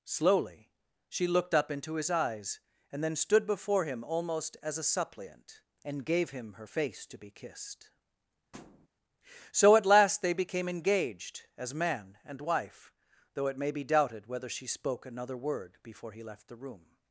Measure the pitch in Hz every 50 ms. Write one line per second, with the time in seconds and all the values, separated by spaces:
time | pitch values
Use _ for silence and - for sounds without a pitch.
0 | _ - - - 156 175 202 180 123 95 85 82 - _ _ _ _ _ _ _
1 | _ _ - - 180 175 175 180 175 - - 151 147 - 147 143 - 160 160 160
2 | 147 175 175 165 147 123 113 107 101 - - - _ _ _ _ _ _ - 147
3 | 156 160 160 - - - 202 220 185 190 208 180 - - 202 196 165 156 131 117
4 | 117 135 165 165 170 170 165 160 156 - - - - 156 143 160 151 - - 190
5 | 170 - - - 98 80 71 60 _ - - - _ _ _ _ _ 143 143 143
6 | 120 - 165 175 170 - 139 127 117 107 98 110 110 - - 160 151 127 98 -
7 | - _ - 104 104 101 _ - - 110 - - - - - _ - _ _ _
8 | _ _ _ _ _ _ _ _ _ _ - - - - - - - _ _ _
9 | _ _ _ _ _ - - - - - - - 202 208 214 220 185 190 202 208
10 | 208 190 - - - 175 175 175 185 - - 180 180 180 180 175 156 185 202 196
11 | 160 123 101 87 - - - - - _ _ - 123 120 135 156 170 170 147 110
12 | 98 95 95 - _ - 143 131 147 165 170 147 107 95 - - - - _ _
13 | _ _ _ _ _ _ _ 143 139 139 131 131 143 147 139 151 139 123 156 151
14 | 147 123 113 107 95 107 123 123 123 120 - - 131 120 - - - 143 127 -
15 | - 131 117 123 123 123 131 123 127 147 143 117 92 90 _ _ _ 117 107 -
16 | - 113 101 110 113 110 104 - _ _ 123 113 131 135 113 87 85 _ _ _
17 | _ _